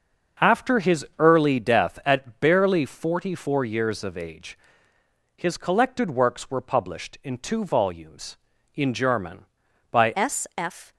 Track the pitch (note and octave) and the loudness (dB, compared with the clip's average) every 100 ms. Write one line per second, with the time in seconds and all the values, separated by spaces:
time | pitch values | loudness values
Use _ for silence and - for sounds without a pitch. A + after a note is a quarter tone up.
0 | _ _ _ _ F3+ A3+ - B3 F3 E3 | _ _ _ _ 2 2 0 0 2 0
1 | - - D#3 E3 D3+ C3 A2 A2+ E2+ - | -2 4 6 6 4 0 2 2 2 -2
2 | C#3+ C3+ B2+ _ D3 F3+ G3 F#3 C3 - | 0 0 -2 _ 2 4 2 0 -2 -6
3 | D#3+ E3+ F#3+ E3+ - C#3 A#2+ A2 A2+ G#2 | -4 -4 -4 -6 -4 -2 -2 -2 -2 -4
4 | G2+ F2 E2 D#2+ - - _ _ _ _ | -8 -8 -12 -14 -20 -20 _ _ _ _
5 | _ _ _ _ F3 - - F#3+ B3+ B3+ | _ _ _ _ -6 -4 -2 0 0 -2
6 | G#3+ B2+ B2 - - C3 - C3 F#2 E2 | -4 0 0 0 -8 -8 -2 -2 -2 -12
7 | - - C#3+ B2 - A3+ F#3+ C3+ F#2+ E2+ | -14 -14 -12 -10 -6 -6 0 0 0 -4
8 | D#2 D2 - - _ _ _ - C3+ A2+ | -18 -18 -18 -18 _ _ _ -4 -4 0
9 | C3 A#2 F2 F#2+ F#2 _ _ _ _ A#2+ | -2 -2 -4 -14 _ _ _ _ _ 4
10 | A2+ F#3+ B3+ - - - F3 - - | 4 2 -2 -4 -8 -8 -8 -10 -20